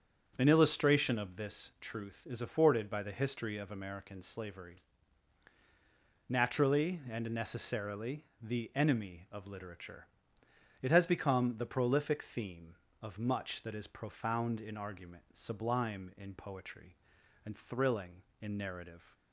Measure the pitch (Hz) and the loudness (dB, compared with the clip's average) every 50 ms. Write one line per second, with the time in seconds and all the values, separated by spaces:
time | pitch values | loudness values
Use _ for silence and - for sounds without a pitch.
0 | _ _ _ _ _ _ - - 127 143 156 160 160 151 - - - 143 147 143 | _ _ _ _ _ _ 0 4 6 8 10 8 8 6 6 4 4 4 6 4
1 | - - 120 107 104 92 90 98 107 101 - - - - _ _ - - - 113 | 4 0 -2 -2 -4 -6 -8 -8 -6 -4 -4 -6 -6 -8 _ _ -14 -8 -8 -6
2 | 101 98 - - - - 123 - 123 110 - 156 160 156 131 113 104 98 107 104 | -8 -8 -12 -14 -10 -8 -6 -6 -6 -2 4 8 8 8 8 6 0 -2 -4 -4
3 | 98 101 95 - 139 131 - - 120 110 104 101 101 98 104 98 95 98 98 98 | -4 -4 -2 0 0 0 0 -4 -4 -4 -4 -4 -6 -6 -6 -6 -6 -6 -6 -8
4 | - - 98 95 87 - - 117 110 104 90 95 90 87 87 90 _ _ _ _ | -8 -10 -12 -10 -8 -8 -6 -6 -6 -8 -8 -12 -14 -14 -16 -20 _ _ _ _
5 | _ _ _ _ _ _ _ _ _ - _ _ _ _ _ _ _ _ _ _ | _ _ _ _ _ _ _ _ _ -20 _ _ _ _ _ _ _ _ _ _
6 | _ _ _ _ _ - 127 123 123 120 - - 147 135 143 147 151 175 185 165 | _ _ _ _ _ -2 2 2 2 2 4 4 4 6 6 4 4 2 -2 -4
7 | 139 123 110 117 113 117 117 113 117 - - 113 - - 123 107 101 104 104 101 | -6 -6 -4 -4 -2 -2 -2 -2 -2 -2 -2 -2 -2 -2 -2 -2 -2 -4 -6 -4
8 | 110 123 147 151 - _ _ _ 120 107 120 120 113 - - 135 147 156 131 113 | -4 -6 -6 -6 -10 _ _ _ -6 -2 -2 -2 -2 -2 0 4 4 4 4 2
9 | 104 95 87 85 90 _ 104 104 95 101 98 92 92 90 85 - - - 95 - | 0 -6 -10 -14 -16 _ -12 -10 -10 -8 -10 -10 -10 -12 -12 -12 -12 -12 -12 -16
10 | - _ _ _ _ _ _ _ _ _ _ _ _ _ _ _ - 131 151 175 | -18 _ _ _ _ _ _ _ _ _ _ _ _ _ _ _ 0 6 6 6
11 | 170 - 175 - - 147 131 127 123 123 120 110 120 - - 135 123 123 131 147 | 6 6 0 2 4 4 4 4 4 2 0 -2 -6 -2 2 2 4 4 4 2
12 | 147 - 151 - - - - 123 110 95 87 85 85 82 82 _ _ _ _ _ | 2 0 -2 -2 -2 -8 -6 -6 -6 -6 -8 -12 -14 -18 -18 _ _ _ _ _
13 | - 110 85 98 117 123 127 113 - - - - - 113 107 107 101 - - - | -12 -10 -6 -2 0 0 0 0 -2 -6 -8 -6 -8 -8 -8 -8 -10 -10 -10 -10
14 | - 104 - - - 113 113 117 117 117 117 110 110 107 107 107 104 104 101 85 | -10 -10 -10 -4 -2 0 0 0 0 0 -2 -4 -4 -8 -8 -6 -6 -8 -8 -10
15 | 92 85 87 85 _ _ _ - - - 113 101 113 113 120 123 120 113 104 98 | -14 -16 -16 -18 _ _ _ -10 -6 -6 -6 -4 0 0 2 2 2 0 -2 -6
16 | 95 90 - - 98 98 92 - - 101 98 92 - - - 95 90 92 - _ | -8 -10 -12 -12 -12 -12 -12 -10 -10 -10 -10 -10 -12 -14 -16 -16 -18 -20 -20 _
17 | _ _ _ _ _ _ _ _ _ 110 104 - - - 123 120 135 131 120 104 | _ _ _ _ _ _ _ _ _ -12 -10 -10 -10 -6 -2 2 2 2 2 0
18 | 92 87 87 90 _ _ _ _ 110 107 104 101 101 95 90 90 85 87 85 85 | -4 -10 -16 -20 _ _ _ _ -6 -4 -4 -4 -4 -4 -6 -8 -10 -12 -14 -18
19 | - - - _ _ _ | -20 -20 -20 _ _ _